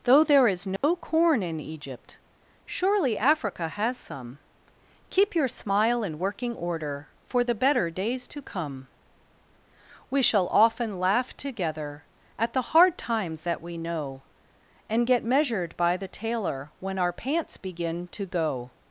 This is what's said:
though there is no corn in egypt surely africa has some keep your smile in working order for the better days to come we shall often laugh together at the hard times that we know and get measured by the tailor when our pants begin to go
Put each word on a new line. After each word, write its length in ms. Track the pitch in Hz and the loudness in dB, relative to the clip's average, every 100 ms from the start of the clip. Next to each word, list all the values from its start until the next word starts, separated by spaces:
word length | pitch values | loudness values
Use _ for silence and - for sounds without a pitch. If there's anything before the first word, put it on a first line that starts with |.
though 200 | - 277 | 6 6
there 240 | 320 285 240 | 6 6 4
is 180 | 180 | 2
no 300 | 190 190 302 | -4 0 0
corn 480 | 349 - 320 339 262 | 0 0 2 4 2
in 160 | 175 160 | 0 -4
egypt 580 | 143 156 139 123 - - _ _ _ _ | -6 -8 -8 -10 -12 -20 _ _ _ _
surely 540 | - - 381 415 285 214 | -10 -2 2 2 2 2
africa 480 | 240 311 202 - 165 | 2 2 -2 -4 -6
has 300 | 175 226 254 | -2 -2 -4
some 420 | - 143 120 135 _ _ _ _ _ _ _ | -10 -8 -8 -12 _ _ _ _ _ _ _
keep 240 | - 403 | 2 2
your 140 | 339 269 | 2 0
smile 540 | - 208 202 226 240 | -2 -2 2 2 0
in 140 | 202 156 | -2 -2
working 380 | 185 - 240 | -2 -2 -6
order 540 | 233 175 165 151 143 143 _ | -4 -4 -2 -4 -6 -10 _
for 220 | - 247 | -2 0
the 100 | 240 | 0
better 380 | 208 262 262 170 | 2 2 2 0
days 360 | 170 208 254 - | -2 -2 -4 -6
to 120 | - | -10
come 460 | - 190 147 135 131 _ _ _ _ _ _ _ _ _ - - - | -6 -4 -4 -6 -12 _ _ _ _ _ _ _ _ _ -20 -20 -2
we 140 | 277 | 2
shall 240 | - 208 180 | 4 2 2
often 520 | 196 226 - 226 190 | 4 4 4 -4 0
laugh 380 | 185 220 254 - | 2 2 -2 -6
together 680 | 277 233 170 156 147 147 _ _ _ - | -8 -2 -2 -2 -6 -8 _ _ _ -4
at 140 | 233 | 0
the 200 | 262 233 | 0 2
hard 240 | 320 359 - | 6 6 2
times 460 | - 226 175 160 | -4 -2 -2 -4
that 180 | 175 170 | -4 -4
we 160 | 170 170 | -4 -6
know 460 | 165 170 139 135 _ _ _ _ _ _ - | -2 -2 -4 -8 _ _ _ _ _ _ -2
and 160 | 226 | 0
get 180 | 240 247 | 4 2
measured 540 | 220 269 302 214 165 - | 4 2 2 -2 -4 0
by 200 | 175 180 | 0 0
the 100 | 190 | -4
tailor 640 | - 220 233 190 135 147 _ | -6 -4 -2 -2 -2 -8 _
when 180 | 190 190 | -6 0
our 160 | 180 | -2
pants 440 | 175 254 320 - - | -2 -2 -2 -2 -8
begin 500 | 190 170 165 165 175 | -10 -4 -4 -2 -6
to 180 | - | -8
go 480 | 190 175 160 131 123 _ _ | -4 0 0 -2 -8 _ _